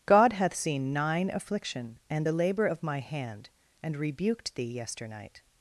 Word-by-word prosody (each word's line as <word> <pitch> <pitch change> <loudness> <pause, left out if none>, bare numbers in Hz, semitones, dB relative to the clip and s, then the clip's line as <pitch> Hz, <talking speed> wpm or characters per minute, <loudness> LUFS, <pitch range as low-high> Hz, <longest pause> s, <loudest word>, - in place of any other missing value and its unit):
God 220 +4 +10
hath 190 -4 +1
seen 140 -4 -1
nine 160 +6 +1
affliction 180 - -5
and 155 +1 -1
the 160 0 +2
labour 190 +6 +3
of 165 -3 -1
my 150 -3 -2
hand, 125 -4 -8 0.3
and 160 -2 -4
rebuked 165 +10 -2
thee 125 -3 -4
yesternight. 115 -3 -9
155 Hz, 160 wpm, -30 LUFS, 130-185 Hz, 0.3 s, God